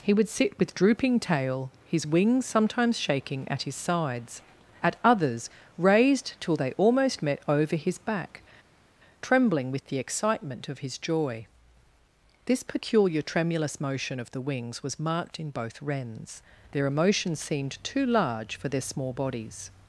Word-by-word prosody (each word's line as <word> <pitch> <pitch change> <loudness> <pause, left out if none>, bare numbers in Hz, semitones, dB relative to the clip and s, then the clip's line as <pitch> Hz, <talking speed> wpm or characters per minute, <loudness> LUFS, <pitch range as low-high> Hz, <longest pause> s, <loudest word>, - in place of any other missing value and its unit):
He 205 - +3
would 215 -1 +4
sit 240 -4 0
with 185 - 0
drooping 235 +6 +4
tail, 130 -8 -1
his 165 -3 -2
wings 215 +11 +4
sometimes 225 +1 +2
shaking 140 -1 -2
at 140 -2 -2
his 140 -2 -7
sides, 135 -9 -3 0.4
at 170 0 +2
others 150 - +4 0.3
raised 225 +9 +5
till 175 -5 0
they 135 -4 -2
almost 250 +6 +4
met 145 -2 -1
over 150 +2 +2
his 175 +2 -2
back, 215 +2 -6 0.8
trembling 220 - +3
with 135 0 -6
the 135 - -4
excitement 150 - -2
of 145 -3 -9
his 135 -3 -7
joy. 140 - -2 1.0
This 250 +1 +2
peculiar 205 - +2
tremulous 165 -2 -1
motion 135 -2 -4
of 120 - -10
the 135 - -7
wings 125 -3 -6
was 135 -4 -6
marked 165 +3 -3
in 155 -2 -8
both 115 -3 -8
wrens; 135 -6 -7 0.3
their 140 -2 0
emotions 160 +3 +2
seemed 140 -4 -5
too 275 0 -1
large 160 - 0
for - - -6
their 140 -2 -2
small 130 -1 -5
bodies. 110 -7 -6
155 Hz, 155 wpm, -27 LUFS, 135-200 Hz, 1.0 s, raised